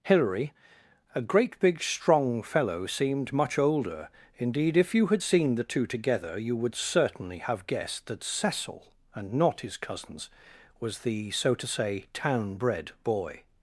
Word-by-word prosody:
Hilary, 150 - +3 0.6
a - - -2
great 200 - +3
big 180 -5 +4
strong 135 -11 +3
fellow, 95 -3 -1
seemed 135 +1 -1
much 145 -1 +1
older; 140 - +1 0.3
indeed 145 +7 +1
if 180 +3 +5
you 225 -2 +6
had 215 -2 +2
seen 165 -9 +4
the 120 0 -1
two 125 -5 -1
together 120 -4 -2
you 120 +3 -2
would 120 0 -2
certainly 90 -1 0
have - - -4
guessed - - -4
that - - -8
Cecil - - -3 0.2
and 100 0 -10
not 165 +4 +3
his - - -8
cousins - - -10 0.5
was 110 -3 -5
the, 105 -4 -4
so 125 +5 +2
to 130 - -8
say, 100 -5 -2
town 115 -10 -1
bred 120 +1 -2
boy. - - -3
125 Hz, 160 wpm, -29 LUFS, 110-155 Hz, 0.6 s, you